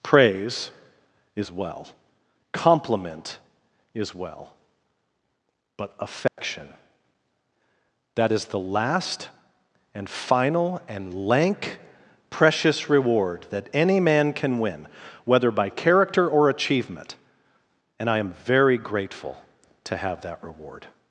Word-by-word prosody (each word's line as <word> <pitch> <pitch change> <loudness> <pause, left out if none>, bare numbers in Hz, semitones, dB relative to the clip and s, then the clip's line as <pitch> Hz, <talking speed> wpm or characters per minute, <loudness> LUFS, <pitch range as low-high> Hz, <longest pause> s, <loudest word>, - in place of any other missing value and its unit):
Praise 100 +5 +4 0.6
is 105 -3 -6
well, 90 -3 -9 0.6
compliment 110 - +1 0.6
is - - -7
well, - - -13 1.2
but - - -9
affection - - -6 1.5
that 115 -1 +2
is 110 -2 0
the 100 - -5
last 120 - -2 0.7
and 100 -2 -10
final 170 - 0
and 95 -4 -11
lank 125 - 0 0.5
precious 155 -1 +3
reward 115 -11 +2
that 100 -1 -6
any 185 +7 +4
man 150 -3 +4
can 145 -5 -2
win, 85 -9 -4 0.4
whether 125 0 +4
by 105 -3 -1
character 185 - +4
or 150 -2 +5
achievement, 120 - -2 0.8
and 110 +1 -2
I 110 - +2
am 100 -4 -4
very 130 0 +5
grateful 100 -4 -7 0.4
to - - -5
have - - -6
that - - -11
reward. - - -17
120 Hz, 105 wpm, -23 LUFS, 100-155 Hz, 1.5 s, or